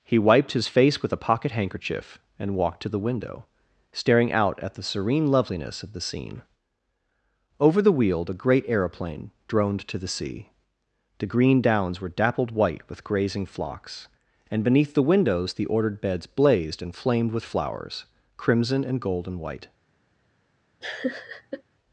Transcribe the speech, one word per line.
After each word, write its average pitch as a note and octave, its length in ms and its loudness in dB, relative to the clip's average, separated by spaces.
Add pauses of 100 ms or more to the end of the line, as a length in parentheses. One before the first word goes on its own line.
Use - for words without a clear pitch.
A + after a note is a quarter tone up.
He A#2 160 2
wiped A2+ 340 4
his A2+ 140 -2
face C#3 340 4
with - 120 -2
a - 100 -8
pocket A#2 280 0
handkerchief G2+ 680 -6 (200)
and G2+ 160 -4
walked F2 280 -2
to A2 60 -4
the G#2 100 -2
window, A#2 460 -4 (460)
staring A#2+ 400 4
out G2+ 300 2
at E2+ 120 -8
the - 100 -12
serene A#2 440 0
loveliness G2+ 560 0
of G2 100 -16
the - 80 -10
scene. C2+ 400 -10 (1160)
Over D#3+ 220 6
the G#3 100 6
weald F#2 380 2
a F#2+ 60 -4
great B2+ 320 2
aeroplane F2+ 640 -4 (160)
droned G2+ 400 0
to - 100 -8
the F#2 100 -8
sea. - 420 -10 (680)
The A2 80 -4
green B2+ 340 4
downs G2 400 0
were F#2 80 -8
dappled A#2 420 0
white G#2 380 -2
with - 140 -14
grazing G2 420 -2
flocks, - 640 -10 (420)
and A2 140 -2
beneath C3+ 320 2
the C#3+ 80 4
windows B2+ 500 0
the G#2+ 140 -4
ordered G#2+ 340 -2
beds F#2 240 -4
blazed G2 560 2
and F2 140 -10
flamed A#2 360 0
with A2+ 120 -4
flowers, A1+ 640 -6 (320)
crimson A#2+ 460 2
and B2+ 160 -2
gold F#2 280 -4
and F#2 120 -8
white. D2+ 280 -10 (2250)